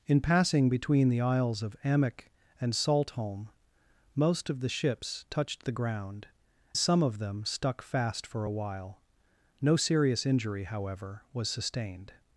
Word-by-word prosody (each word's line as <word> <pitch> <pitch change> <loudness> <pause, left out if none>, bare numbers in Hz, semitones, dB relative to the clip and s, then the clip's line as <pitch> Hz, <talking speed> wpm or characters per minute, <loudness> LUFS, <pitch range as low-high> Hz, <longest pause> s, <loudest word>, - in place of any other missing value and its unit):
In 145 -1 +6
passing 165 -2 +5
between 130 +2 +4
the 120 -1 +2
isles 125 -3 +1
of 110 -1 -6
Amak 140 -3 +1 0.3
and 120 -2 -1
Saltholm, 110 -6 0 0.7
most 160 +4 +2
of 145 -5 -3
the 130 0 -2
ships - - -2
touched 150 -1 -4
the 135 - -1
ground, 105 -4 -5 0.5
some 175 -1 +5
of 125 -8 +1
them 105 0 -6
stuck 125 +4 -2
fast 115 -6 -2
for 110 -2 -5
a 105 - -3
while: 100 -2 -7 0.6
no 150 +3 +5
serious 145 -8 +3
injury, 110 -7 0
however, 100 0 -8
was 115 -3 -3
sustained. 105 -6 -5
120 Hz, 145 wpm, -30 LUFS, 105-140 Hz, 0.7 s, In